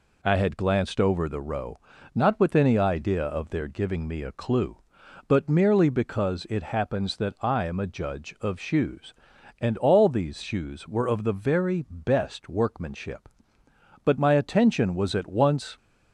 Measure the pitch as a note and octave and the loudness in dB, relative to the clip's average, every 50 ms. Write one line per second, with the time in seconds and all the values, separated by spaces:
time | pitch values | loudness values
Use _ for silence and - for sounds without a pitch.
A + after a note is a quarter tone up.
0 | _ _ _ _ _ G2+ G2 F#2 G2 F2+ - - F#2+ F#2+ F#2+ G2 F#2+ - - - | _ _ _ _ _ 0 2 2 2 0 0 0 0 0 2 2 0 -2 0 2
1 | G2 G2 F#2+ E2+ E2 D2+ C#2+ D2 C#2+ D2+ D2+ C#2 C2 A#1+ - _ _ _ - - | 2 2 2 2 -2 -4 -4 -6 -6 -6 -6 -6 -6 -10 -12 _ _ _ -20 -20
2 | - - _ A2+ C3+ G3 A3 - G3+ E3 - D#3 C#3+ C3+ A#2 G#2+ G2 G2 F2 D#2+ | -20 -8 _ 2 2 2 4 2 0 2 4 4 4 6 4 4 4 2 0 0
3 | D2+ G2+ F#2+ F2 D2+ D2 - D#2 D#2 D#2+ F2 E2 D2+ D2 - - G2+ F#2+ F#2+ E2+ | 0 -2 0 0 -2 -2 -4 -6 -6 -4 -6 -6 -6 -6 -4 -6 -4 -4 -2 -4
4 | D#2+ D#2 E2 D#2 C#2 C2 - - - - A#2+ B2+ G2 B1 - _ _ _ _ _ | -4 -4 -6 -6 -8 -8 -12 -10 -4 -2 0 0 0 -2 -6 _ _ _ _ _
5 | - - - - _ _ C#3 C#3 - D3 D3 E3 F#3+ G#3 G#3+ G3+ F3 D3 B2+ B2+ | -20 -20 -20 -20 _ _ 2 2 4 2 2 4 4 4 4 4 4 4 2 0
6 | A2 - - B2 G#2 F#2 F#2 F2+ - - A2 G#2 - - - A2 G#2 - - G2 | -2 -2 -2 -2 -2 -2 -2 -4 -6 -6 -6 -6 -4 -2 -2 -2 -2 -2 -2 -4
7 | G2 F#2+ - - A2+ G2+ - _ - A#2 C3+ A#2+ F2+ E2+ F2 F#2+ G2+ F2+ - - | -4 -4 -4 -4 -4 -4 -4 _ -2 -2 0 0 -2 -2 -4 -4 -4 -6 -6 -6
8 | E2 C#2+ C#2 C#2+ D2 - - _ - G#2+ F#2 F2 - - E3 D#3 A#2+ - F2+ - | -6 -6 -6 -8 -12 -16 -14 _ -6 -6 -6 -6 -6 -2 0 0 0 0 -4 -12
9 | - - _ _ _ _ _ _ - - _ _ B2+ A#2+ A2 - - C3+ F3 G#3 | -20 -20 _ _ _ _ _ _ -20 -20 _ _ -2 -2 -2 0 2 4 6 6
10 | A3 F#3 B2 A2 F2+ D2 C#2+ - - - A#2 F#2+ D#2 C#2+ C#2+ C#2+ - - G#2+ A2+ | 6 4 2 0 -2 -4 -8 -10 -8 -6 -6 -6 -4 -6 -10 -12 -14 -6 -4 -4
11 | B2 B2 A#2 A2 G#2+ A2+ G2+ G2 G2+ C3+ D3+ F3 F#3 F#3 F#3 F3+ D3+ _ F2 E2+ | 0 0 -2 0 0 -2 -4 -2 -2 0 0 0 0 -2 -2 -4 -6 _ -14 -8
12 | D#2 A2+ C3 C3 - - - - - - E2+ G2+ A#2 A2 _ - E2+ D2+ C#2 - | -2 0 0 0 0 -4 -10 -18 -16 -8 -2 -2 -2 -2 _ -8 -10 -10 -10 -12
13 | - - B1+ - _ - _ _ _ _ _ _ _ _ _ _ _ _ _ _ | -12 -12 -12 -12 _ -20 _ _ _ _ _ _ _ _ _ _ _ _ _ _
14 | _ D3+ C#3 C3 D3 C#3+ D3 D3 C#3 - - G3 A#3+ A3+ - - A#2+ F#2 F2 F2 | _ 2 2 4 4 4 4 4 2 2 2 4 4 4 4 4 0 0 2 0
15 | G2+ F#2 - G2 F2+ - F2+ G#2+ C#3 C#3+ D3 C#3 - - - _ _ _ _ _ | -2 0 0 -4 -4 -2 0 2 2 2 2 0 -4 -10 -16 _ _ _ _ _
16 | _ _ | _ _